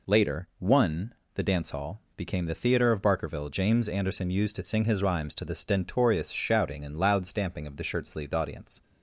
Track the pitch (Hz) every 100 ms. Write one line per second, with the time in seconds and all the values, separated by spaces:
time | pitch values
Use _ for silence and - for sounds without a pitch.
0 | - 110 95 73 90 _ 92 139 95 78
1 | 110 _ _ - 90 90 78 71 71 98
2 | _ - 87 92 82 82 123 123 120 107
3 | 104 95 78 78 73 - 95 117 107 95
4 | 95 - 90 95 104 - - 110 110 101
5 | 95 87 76 - 80 85 - 98 87 -
6 | 123 92 76 - - 113 78 73 71 76
7 | 95 101 92 - 95 78 76 71 - 87
8 | - 78 73 80 76 - - - _ _